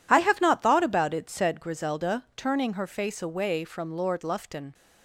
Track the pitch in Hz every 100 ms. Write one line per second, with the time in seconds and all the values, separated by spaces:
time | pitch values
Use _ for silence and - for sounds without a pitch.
0 | - 277 349 - 349 277 262 302 330 196
1 | 156 160 - - 180 156 170 160 156 151
2 | 170 233 _ - 262 277 247 196 190 -
3 | 208 208 170 170 202 160 165 - 165 160
4 | 185 175 160 196 - 151 139 - _ _